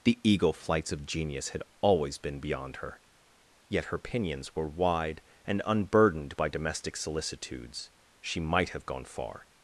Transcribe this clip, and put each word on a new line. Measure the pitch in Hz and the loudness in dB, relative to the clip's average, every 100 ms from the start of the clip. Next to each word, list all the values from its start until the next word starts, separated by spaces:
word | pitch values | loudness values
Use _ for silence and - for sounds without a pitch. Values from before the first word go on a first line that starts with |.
The | 120 117 | 4 4
eagle | 110 101 85 | 4 6 4
flights | - - 80 - | 2 -2 -2 -2
of | 78 | -8
genius | 71 80 78 69 - | -4 -4 -4 -6 -8
had | - - _ | -8 -10 _
always | 101 90 71 - | 4 4 2 -4
been | 76 69 | -8 -6
beyond | 73 67 67 - | -4 -4 -6 -10
her, | - - _ _ _ _ _ _ _ | -12 -12 _ _ _ _ _ _ _
yet | 95 - | -2 -2
her | - | -6
pinions | - - 90 69 67 | -4 -2 -2 -4 -6
were | - 78 | -4 -4
wide | 78 90 82 80 80 _ - - | 2 2 2 -2 -6 _ -14 -4
and, | 101 - | -2 2
unburdened | 107 95 110 110 80 71 | 0 6 8 8 6 -8
by | - 78 | -2 -2
domestic | 76 80 76 - - | 0 -4 -4 -8 -6
solicitudes, | - 78 - 69 - 64 60 - - _ _ _ | -4 -4 -4 -8 -10 -10 -10 -14 -16 _ _ _
she | - 87 | -6 -4
might | 80 87 87 | 2 2 2
have | - | -4
gone | - 65 | -6 -8
far. | 62 - 58 - - _ | -8 -8 -8 -10 -18 _